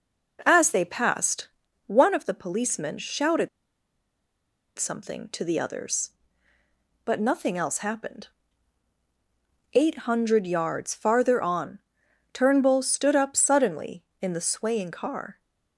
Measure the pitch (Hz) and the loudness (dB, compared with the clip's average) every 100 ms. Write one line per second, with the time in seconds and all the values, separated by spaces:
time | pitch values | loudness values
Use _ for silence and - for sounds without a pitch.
0 | _ _ _ - - 349 311 196 175 - | _ _ _ 0 4 6 6 2 -2 -2
1 | 233 - - - - _ _ _ - 208 | -2 0 -4 -6 -10 _ _ _ 2 4
2 | 349 359 - - 180 190 240 - 151 - | 6 4 -4 -6 -4 -4 -2 -4 -6 -8
3 | - - 294 330 - _ _ _ _ _ | -10 -2 0 0 -2 _ _ _ _ _
4 | _ _ _ _ _ _ _ - - - | _ _ _ _ _ _ _ -10 -8 -8
5 | - - - - 170 156 131 - - - | -10 -12 -10 -8 -2 -2 -2 -8 -6 -6
6 | - _ _ _ _ _ _ _ _ _ | -6 _ _ _ _ _ _ _ _ _
7 | - 214 214 - 269 180 160 - 208 220 | -4 0 0 0 -2 -2 -4 -4 -6 -6
8 | - - - _ _ _ _ _ _ _ | -10 -14 -20 _ _ _ _ _ _ _
9 | _ _ _ _ _ _ _ 247 311 254 | _ _ _ _ _ _ _ 2 2 0
10 | - 233 226 220 185 175 165 143 - - | -2 -2 2 2 2 -2 0 -4 -8 -2
11 | 220 233 247 247 175 175 139 - _ _ | 2 2 2 2 0 -4 -6 -14 _ _
12 | _ _ _ - 262 277 262 262 254 - | _ _ _ 0 4 4 4 2 0 0
13 | 277 285 277 - - 285 233 151 - 175 | 2 2 2 0 2 4 2 0 -10 -14
14 | _ _ 185 170 - - 220 233 180 - | _ _ -4 -2 -4 -4 -2 -2 -4 -8
15 | 254 254 - - _ _ _ | -8 -8 -12 -16 _ _ _